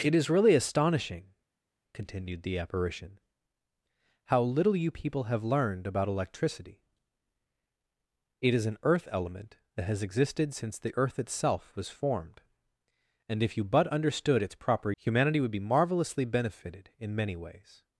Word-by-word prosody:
"It 150 +2 +4
is 155 -2 +3
really 195 +7 +8
astonishing," 120 - +1 0.6
continued 90 -3 -10
the 90 0 -3
Apparition, 90 +3 -5 1.0
"how 125 -2 +4
little 165 +12 +3
you 165 -2 0
people 140 -4 -5
have 115 -1 -2
learned 110 -7 0
about 100 0 -1
electricity. 95 -2 -5 1.6
It 125 -1 +4
is 115 -3 +2
an 110 -1 -3
Earth 170 +2 +3
element 95 +4 -6 0.2
that 90 - -5
has 105 -1 -2
existed 140 - 0
since 110 -6 -7
the 115 - -5
Earth 130 0 +1
itself - - -2
was - - -7
formed, 125 - -4 0.9
and 110 0 -3
if 115 - 0
you 110 - 0
but 145 - +4
understood 150 -5 +1
its 85 -5 -6
proper 110 -4 0
humanity 135 +6 +3
would 125 -5 0
be 105 +1 -5
marvelously 165 -2 +2
benefited 100 -6 -4
in 105 -1 -7
many 105 -5 -2
ways." 85 +1 -17
115 Hz, 145 wpm, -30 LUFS, 95-145 Hz, 1.6 s, really